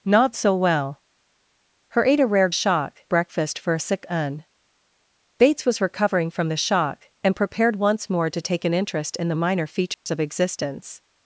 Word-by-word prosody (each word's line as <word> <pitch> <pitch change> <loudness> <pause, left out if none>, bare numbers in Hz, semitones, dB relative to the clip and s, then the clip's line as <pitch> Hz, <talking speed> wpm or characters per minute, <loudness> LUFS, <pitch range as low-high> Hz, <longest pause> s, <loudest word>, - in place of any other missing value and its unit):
"Not 220 +6 +5
so 200 -4 +2
well! 150 -7 0 0.9
Her 235 - +2
ate 280 +4 +4
a 275 - +6
rare 195 -5 +4
shock 165 -5 0
breakfast 170 -2 0
for 170 - -2
a 165 - -1
sick 195 +4 -3
'un!" 155 -3 -4 0.9
Bates 265 +5 +5
was 235 -4 +1
recovering 190 -2 +1
from 165 -1 -3
the 160 - -3
shock, 165 -4 0
and 195 -1 +3
prepared 225 +2 +1
once 205 +1 +1
more 170 -3 +1
to 170 +1 -5
take 175 +1 -3
an 170 -1 +1
interest 175 -5 -2
in 170 -1 -3
the 165 - -1
minor 170 +1 0
features 180 +3 -5
of 160 -1 -2
existence. 150 -2 -4
180 Hz, 175 wpm, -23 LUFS, 160-205 Hz, 0.9 s, a